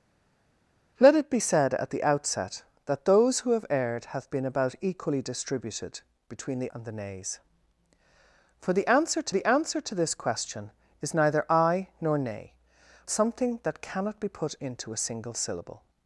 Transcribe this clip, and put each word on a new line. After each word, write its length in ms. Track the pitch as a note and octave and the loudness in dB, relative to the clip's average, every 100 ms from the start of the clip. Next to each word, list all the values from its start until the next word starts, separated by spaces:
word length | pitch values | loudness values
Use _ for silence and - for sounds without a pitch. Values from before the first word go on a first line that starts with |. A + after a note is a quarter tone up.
| _ _ _ _ _ _ _ _ _ _ | _ _ _ _ _ _ _ _ _ _
Let 160 | B3+ | 8
it 140 | D4+ C#4+ | 8 2
be 120 | A#3+ | -2
said 360 | - D#3+ C3+ | 2 4 4
at 160 | - - | 2 -2
the 140 | - | 0
outset 580 | D3 D3 - A2 F#2 - _ _ - | 2 2 0 -4 -6 -10 _ _ -6
that 200 | C#3 - | -2 6
those 340 | G3+ B3 B3+ | 6 6 2
who 100 | B3+ | 0
have 160 | A3+ - | -2 0
erred 360 | C#3 A#2+ A#2+ - | 0 0 -4 -6
have 240 | C#3 - | -10 -6
been 160 | C#3 C3 | -4 -2
about 300 | C3+ C3 - | 0 0 0
equally 420 | F#3+ F3+ - C#3 | -4 -4 -2 -2
distributed 800 | B2 B2 - C3 A2+ - F2+ - _ _ _ | -4 -8 -4 -4 -4 -10 -10 -14 _ _ _
between 320 | A#2 - B2+ | -12 -6 -4
the 120 | B2+ | -6
and 140 | A#2+ | -8
the 80 | A2+ | -10
nays. 480 | A2 G2+ F#2+ F#2 - _ _ _ _ _ _ _ _ _ _ _ _ | -8 -10 -8 -10 -12 _ _ _ _ _ _ _ _ _ _ _ _
For 100 | - | 0
the 160 | F3+ - | 0 4
answer 340 | B3+ E4 E4 | 4 4 -2
to 140 | - | -2
the 160 | F#3 | 0
answer 340 | - C4+ D#4+ D#4+ | 2 2 2 -6
to 140 | - | -6
this 220 | F#3+ D#3+ - | -2 -2 0
question 560 | C3 A2 - A2+ G#2 _ _ _ | -4 -4 -6 -10 -12 _ _ _
is 140 | D3 | -2
neither 320 | E3 D3+ D3+ - | 2 4 2 2
aye 420 | E3 E3 F3+ F#3+ _ | 4 4 2 -4 _
nor 160 | D#3+ D3+ | 0 0
nay, 360 | B2+ G#2+ - _ _ _ - - - | -2 -6 -14 _ _ _ -20 -20 -8
something 500 | - A3 - B3 A#3 | 0 0 0 -2 -2
that 200 | D#3 - | -6 -6
cannot 360 | - F#3+ G3+ G#3 | -8 -6 -6 -4
be 100 | G3+ | -8
put 280 | - D3+ - | -4 -6 -6
into 360 | C#3 A#2+ - | -10 -8 -8
a 60 | A2 | -6
single 360 | - A2+ A#2+ | -6 -6 -8
syllable. 500 | A2+ - F2+ - - _ _ | -6 -6 -6 -10 -18 _ _